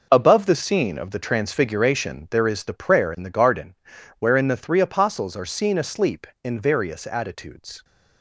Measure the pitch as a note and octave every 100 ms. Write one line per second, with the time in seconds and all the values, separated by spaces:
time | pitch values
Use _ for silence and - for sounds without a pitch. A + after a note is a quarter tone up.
0 | _ C3 C3 G#3+ G3 E3 - G3+ A2+ C#2+
1 | F2+ G2+ - A#2 G2+ - A#2 G#2+ B2 C3+
2 | - C2 D#2+ A#2 A2+ G#2 - - - F#3
3 | F2+ E2+ F#2 G#2+ B2 F#2+ D#2 _ - -
4 | - _ A2+ C3 C3+ B2+ - F3+ F3+ -
5 | G#3 - G2 F#2+ F2+ - G#3 F#3 C#3+ -
6 | F#3 E2+ - _ B2 A#2+ C3+ D3 F2+ D#2
7 | - A#2 G#2 - D#2 - - - _ _
8 | _ _